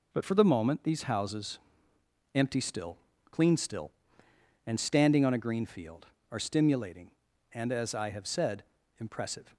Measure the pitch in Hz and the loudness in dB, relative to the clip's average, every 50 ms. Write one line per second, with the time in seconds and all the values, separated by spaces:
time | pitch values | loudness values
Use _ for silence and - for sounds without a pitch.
0 | _ _ _ - - - 196 202 208 190 139 113 110 123 151 - - 156 160 151 | _ _ _ -4 -2 2 4 6 6 6 6 4 2 2 0 0 -2 -4 -4 -2
1 | - - 117 101 101 104 107 107 101 - - - _ _ _ _ _ _ _ _ | -2 -2 -2 -2 -2 -4 -6 -8 -8 -10 -12 -14 _ _ _ _ _ _ _ _
2 | _ _ _ _ _ _ _ 135 135 131 - 131 - - - 107 87 85 85 _ | _ _ _ _ _ _ _ 0 0 2 0 -4 -4 -4 -8 -8 -10 -10 -12 _
3 | _ _ _ _ _ _ - - 160 170 165 - - - 107 92 76 71 _ _ | _ _ _ _ _ _ 0 4 6 6 6 4 0 -6 -6 -8 -8 -8 _ _
4 | _ _ _ - _ _ _ _ _ _ _ _ _ 113 113 110 - - - 147 | _ _ _ -20 _ _ _ _ _ _ _ _ _ -4 -4 -4 -2 2 4 4
5 | 147 147 147 147 139 131 127 117 113 117 113 113 113 - - 95 85 80 80 78 | 6 6 6 4 4 4 2 0 -2 -4 -4 -4 -4 -6 -8 -14 -14 -14 -16 -18
6 | - - _ _ _ _ 117 107 - - - 156 151 151 139 123 110 92 82 87 | -20 -20 _ _ _ _ -8 -8 -8 -2 0 2 4 4 2 0 -4 -10 -12 -16
7 | 87 92 _ _ _ _ _ _ _ _ - 117 113 120 127 120 117 110 - 110 | -20 -20 _ _ _ _ _ _ _ _ -8 -6 -4 -2 -2 -2 -2 -4 -4 -4
8 | 107 107 98 104 95 - - 180 165 123 104 98 - _ _ _ _ _ _ _ | -4 -4 -6 -8 -8 -6 -2 -2 -2 -2 -2 -6 -12 _ _ _ _ _ _ _
9 | 117 110 - - 107 - - - - - _ | -14 -10 -8 -8 -8 -8 -8 -12 -14 -20 _